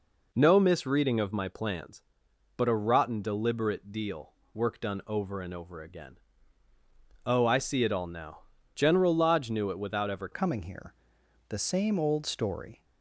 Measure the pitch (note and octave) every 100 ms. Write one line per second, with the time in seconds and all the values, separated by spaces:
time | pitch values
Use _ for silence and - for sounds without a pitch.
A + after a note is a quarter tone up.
0 | _ _ _ - D3+ G3 F#3 F3 C3 C#3+
1 | C3+ A2+ G2+ G#2 F#2+ - G#2+ F2 - -
2 | _ _ _ _ _ - A#2+ A2 G#2 B2+
3 | A#2 A2 G#2 G#2 A2+ A#2 A2 F#2+ G2+ G#2+
4 | G#2 E2 - _ _ G#2 A#2 - G#2+ G2
5 | - G#2+ G2 G2 F2+ F2 E2+ E2+ D#2 E2
6 | C#2 - _ _ _ _ _ _ _ -
7 | _ - - B2 A#2+ C3 - C3+ A2+ G2
8 | F2 E2+ D#2 D2+ - _ _ - C#3+ F#3
9 | F3+ E3 D#3+ E3 A#2 A2 G2+ F#2+ G2+ G#2
10 | G#2 G2 F#2+ - F#3 A#2+ E2+ F#2 - _
11 | _ _ _ _ _ - - F#3 G#3+ G3+
12 | D3+ D3+ D3+ - G#2+ E2+ - - _ _